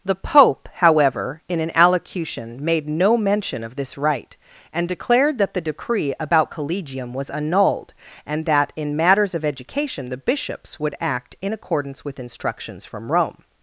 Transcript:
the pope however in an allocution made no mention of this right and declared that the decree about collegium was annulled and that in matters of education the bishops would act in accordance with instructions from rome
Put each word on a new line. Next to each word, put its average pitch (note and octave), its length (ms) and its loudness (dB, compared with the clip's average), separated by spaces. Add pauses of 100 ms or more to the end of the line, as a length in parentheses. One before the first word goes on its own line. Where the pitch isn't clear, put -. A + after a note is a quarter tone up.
the F#3 120 -2
pope - 580 4
however D3 720 4
in F3 120 -2
an D#3+ 160 -2
allocution D#3+ 880 0
made D#3 240 0
no F3+ 280 2
mention G3+ 460 -2
of A#2 120 -10
this C3+ 240 -6
right C#3 360 -2 (380)
and E3+ 160 0
declared B3+ 480 2
that G3+ 160 0
the F3 80 -2
decree D#3+ 580 -2
about D#3 320 2
collegium C#3+ 640 -6
was C3+ 180 -6
annulled D3+ 640 0 (300)
and D3+ 220 -4
that D3 300 2
in D3 180 -4
matters F#3 400 2
of D#3 100 -4
education D#3 640 -4
the B2+ 100 -6
bishops - 600 -4
would D3 220 -2
act C3+ 420 -4
in G3 100 -4
accordance C#3+ 520 -4
with C#3 160 -8
instructions A#2 640 -8
from A2+ 260 -10
rome D#3 320 0 (200)